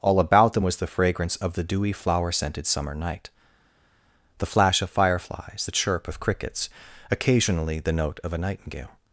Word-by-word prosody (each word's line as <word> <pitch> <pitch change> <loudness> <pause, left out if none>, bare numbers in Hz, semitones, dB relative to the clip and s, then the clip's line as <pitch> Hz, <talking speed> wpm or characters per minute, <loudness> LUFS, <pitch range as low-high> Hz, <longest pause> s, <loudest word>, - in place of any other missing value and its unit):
All 95 -1 +4
about 105 +6 +7
them 110 - +1
was 90 -1 0
the 95 - -4
fragrance 90 0 0
of 95 -3 -4
the 90 - -3
dewy, 100 +4 -1
flower 85 -2 -1
scented 75 -4 -2
summer 75 0 -1
night, 85 +1 -7 1.1
the - - -2
flash 95 0 +4
of 95 - -4
fireflies, 90 -2 -1
the - - -6
chirp - - 0
of - - -9
crickets, - - -3 0.4
occasionally 90 -11 +2
the 80 +1 -2
note 80 -2 -3
of 85 -1 -7
a 85 - -3
nightingale. 95 +2 -8
90 Hz, 180 wpm, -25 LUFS, 80-95 Hz, 1.1 s, about